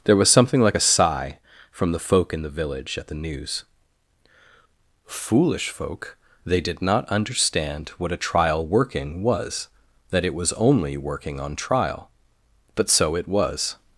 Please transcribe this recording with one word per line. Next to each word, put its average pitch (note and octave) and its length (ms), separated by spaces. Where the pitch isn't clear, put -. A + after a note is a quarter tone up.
There G#2 100
was G2 140
something B2+ 320
like G#2+ 160
a - 40
sigh C#2+ 600
from F2+ 200
the E2 80
folk - 340
in D#2+ 100
the D2+ 60
village C#2+ 480
at - 100
the D#2 80
news; D#2 500
foolish - 640
folk, - 480
they F2 160
did E2+ 200
not F#2+ 280
understand D#2+ 880
what F2 160
a E2+ 40
trial E2 480
working F2 580
was, - 440
that F2+ 140
it F2+ 80
was E2 200
only G#2+ 440
working C#2+ 440
on D2 140
trial, - 540
but G#2 140
so D#2+ 260
it F2 120
was. F2 480